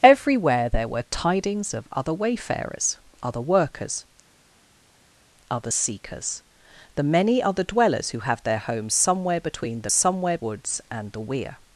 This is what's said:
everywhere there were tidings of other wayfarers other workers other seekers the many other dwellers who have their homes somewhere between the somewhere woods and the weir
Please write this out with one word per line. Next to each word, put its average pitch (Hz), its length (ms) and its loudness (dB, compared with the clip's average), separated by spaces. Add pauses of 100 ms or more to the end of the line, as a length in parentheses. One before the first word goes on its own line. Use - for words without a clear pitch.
everywhere 208 640 6
there 117 200 2
were 117 240 -4
tidings 196 640 -2
of - 180 -8
other 151 200 -2
wayfarers - 840 -4 (240)
other 120 200 -4
workers 156 640 0 (1400)
other 120 220 -6
seekers - 720 -6 (540)
the 143 80 0
many 185 400 4
other 190 200 0
dwellers 196 480 2
who 117 100 -6
have 117 220 -2
their 110 140 0
homes 110 380 -4
somewhere 180 460 0
between 117 420 -6
the - 100 -2
somewhere 180 520 2
woods 107 360 -6 (120)
and 107 220 -8
the 107 80 -8
weir 117 360 -6 (180)